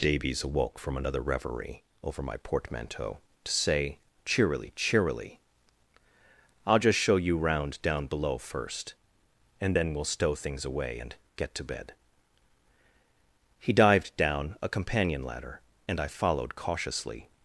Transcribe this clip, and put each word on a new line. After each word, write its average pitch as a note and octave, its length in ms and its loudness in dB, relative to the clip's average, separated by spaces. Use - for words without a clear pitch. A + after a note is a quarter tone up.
Davies D2 420 0
awoke C#2 360 0
from C2+ 180 -4
another C2 240 -2
reverie B1+ 640 -4
over D2+ 200 -6
my B1 180 -4
portmanteau - 760 -4
to - 80 -4
say, C#2+ 480 0
cheerily C#2+ 500 2
cheerily: F2+ 680 0
"I'll A2 140 6
just G#2+ 180 6
show G2+ 200 4
you F2 200 2
round D#2 460 0
down D2 240 0
below D2 320 -2
first, - 560 -8
and F#2+ 160 2
then E2 200 2
we'll D2 100 -2
stow D2+ 300 0
things C#2 300 -6
away C2 340 -4
and A#1 180 -12
get - 180 -4
to - 80 -6
bed." C2 300 -10
He - 140 0
dived G2+ 460 6
down D2+ 440 0
a - 60 -4
companion F2 560 0
ladder, B1 380 -10
and F2 100 -2
I D2+ 100 -2
followed D2 480 0
cautiously. - 760 -6